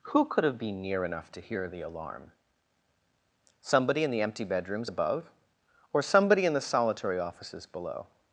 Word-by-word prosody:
Who 290 +1 +4
could 280 - +1
have 145 -6 +2
been 105 -4 -6
near 95 -1 -2
enough 85 -3 -7
to - - -13
hear 95 -1 -5
the 90 -1 -11
alarm? 80 -1 -11 1.3
Somebody 140 +3 +3
in 150 - +1
the 115 -3 0
empty 105 +1 -2
bedrooms 95 +3 -3
above? - - -2 0.6
Or 145 - +3
somebody 195 +5 +6
in 170 - +4
the 140 - +1
solitary 110 -7 0
offices 85 -1 -8
below? - - -9
110 Hz, 165 wpm, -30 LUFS, 90-145 Hz, 1.3 s, somebody